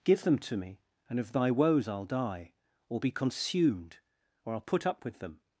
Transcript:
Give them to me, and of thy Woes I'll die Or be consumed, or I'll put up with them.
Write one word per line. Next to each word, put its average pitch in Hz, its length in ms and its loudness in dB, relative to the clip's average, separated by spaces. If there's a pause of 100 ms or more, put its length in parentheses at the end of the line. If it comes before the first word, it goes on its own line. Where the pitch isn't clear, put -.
Give 190 200 4
them 156 160 4
to - 180 -6
me, 95 220 -8 (300)
and 120 100 -2
of 107 120 -6
thy 127 200 2
Woes 147 360 4
I'll 101 180 -6
die 98 480 -6 (360)
Or 117 100 -4
be 131 120 0
consumed, 127 880 0 (440)
or 113 100 -6
I'll 110 80 -4
put 185 260 -2
up - 180 -6
with 113 140 -8
them. 82 220 -12 (180)